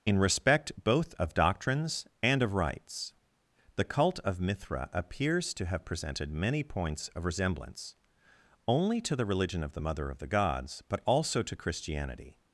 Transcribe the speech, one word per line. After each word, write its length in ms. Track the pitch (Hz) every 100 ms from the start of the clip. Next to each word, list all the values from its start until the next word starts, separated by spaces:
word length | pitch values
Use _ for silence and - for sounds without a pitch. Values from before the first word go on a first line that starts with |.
In 140 | - 98
respect 540 | 98 - - 151 - -
both 300 | - 135 165
of 200 | - 82
doctrines 720 | - 82 98 - 139 160 - - _
and 180 | 117 135
of 120 | 113
rites 600 | 98 78 - - - - _ _ _ _ _ -
the 80 | -
cult 360 | - - 170 -
of 200 | - 90
Mithra 500 | 90 101 - 65 65
appears 600 | 87 85 - 143 175 170
to 120 | -
have 200 | 90 90
presented 460 | - 80 73 71 73
many 320 | 76 98 151
points 460 | 143 98 82 78 -
of 80 | -
resemblance 720 | 87 87 92 85 64 - - _ _ _ _ _ _ _ -
only 320 | 135 196 233
to 140 | 233
the 100 | 135
religion 380 | 104 95 92 90
of 100 | 76
the 80 | 78
Mother 300 | 76 78 69
of 100 | 67
the 80 | 73
Gods 540 | 104 98 65 65 - _
but 120 | 98 -
also 380 | 135 156 127
to 120 | - -
Christianity. 840 | 90 - - 76 69 62 67 - _